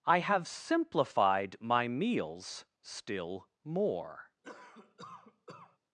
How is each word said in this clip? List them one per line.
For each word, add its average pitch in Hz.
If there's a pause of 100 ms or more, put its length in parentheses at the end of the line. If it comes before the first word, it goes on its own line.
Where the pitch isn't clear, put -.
I 175
have 175
simplified 104
my 120
meals 120 (160)
still 92 (160)
more. 151 (1600)